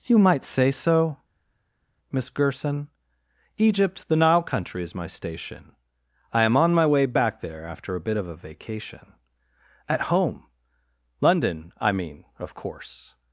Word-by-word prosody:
"You 240 -2 +4
might 185 -8 +6
say 130 0 +3
so, 160 +3 +2 0.9
Miss 130 -1 -3
Gerson. 145 +1 -1 0.7
Egypt 200 -4 +2
the 160 - +3
Nile 160 +2 +6
country 90 - -4
is 85 -1 -9
my 85 -2 -6
station. 80 +1 -10 0.6
I 115 - +4
am 115 +3 +4
on 170 +4 +5
my 165 -1 +5
way 145 -3 +4
back 110 -3 0
there 80 0 -9
after 85 +3 -8
a 90 - -4
bit 110 +6 -3
of 100 -3 -2
a 85 -2 -10
vacation 105 +9 -11 0.8
at - - 0
home - - 0 0.7
London 80 +1 +2
I - - +2
mean, 85 -6 -6 0.2
of - - -9
course." 60 0 -11
130 Hz, 150 wpm, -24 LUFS, -, 0.9 s, might